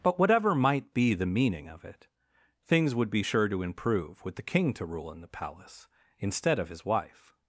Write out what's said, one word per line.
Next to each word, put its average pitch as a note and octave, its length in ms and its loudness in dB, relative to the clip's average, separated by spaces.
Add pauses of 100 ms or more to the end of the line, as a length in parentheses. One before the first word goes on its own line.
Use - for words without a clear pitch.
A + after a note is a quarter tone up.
But F3+ 140 2
whatever G#3 380 4
might C3+ 380 2
be B2 200 4
the F#2 120 0
meaning F#2 440 0
of E2 160 -16
it, - 220 -18 (580)
things D#3+ 300 2
would A#2 140 2
be G#2 140 0
sure G#2+ 260 2
to G2 140 -2
improve F2 640 -2
with F#2 120 -8
the - 60 -12
king F3 320 0
to - 120 -8
rule D#2+ 260 -10
in E2 100 -16
the E2+ 60 -18
palace - 600 -14 (300)
instead A#2+ 400 -2
of E2 120 -4
his E2 160 -14
wife. G2 480 -4 (140)